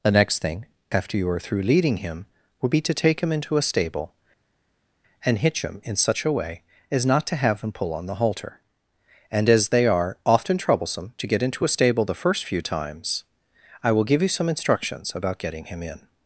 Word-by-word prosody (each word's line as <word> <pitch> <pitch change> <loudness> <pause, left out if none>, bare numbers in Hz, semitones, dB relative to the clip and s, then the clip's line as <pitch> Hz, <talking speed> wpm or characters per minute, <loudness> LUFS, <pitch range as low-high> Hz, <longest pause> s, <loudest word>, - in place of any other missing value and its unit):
The 105 - +4
next 105 0 +5
thing, 85 +8 -5 0.3
after - - -1
you 95 -3 0
are 90 -1 -1
through 100 +3 -3
leading 150 - +3
him, 85 0 -9 0.4
would 125 - 0
be 155 - +4
to 165 +1 0
take 160 +1 +2
him 170 -2 0
into 155 -1 -1
a - - +3
stable, 80 - -2 1.1
and 120 -3 +2
hitch 160 +7 +1
him 100 - -8
in 110 - -6
such 110 +3 +3
a 155 - +1
way 85 - -4 0.3
as 130 -2 +1
not 135 +4 +3
to 175 - -1
have 110 -8 +1
him 110 -1 -5
pull 85 - -5
on 80 +3 -6
the 100 +1 -6
halter, 110 -1 -3 0.7
and 105 +1 +1
as 110 -3 +7
they 120 +1 +4
are 90 -3 +1
often 115 +11 +4
troublesome 100 - -1
to - - -5
get 110 +2 +1
into 130 +5 -1
a - - +2
stable 120 -5 +4
the 95 -3 -4
first - - 0
few - - -3
times, 75 +1 -4 0.6
I 115 - +3
will 110 0 +4
give 145 +7 +3
you 190 - +3
some 175 -2 0
instructions 160 - -1
about 95 +1 -4
getting 80 0 -7
him 85 -1 -10
in. 80 -2 -11
110 Hz, 215 wpm, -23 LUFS, 90-145 Hz, 1.1 s, as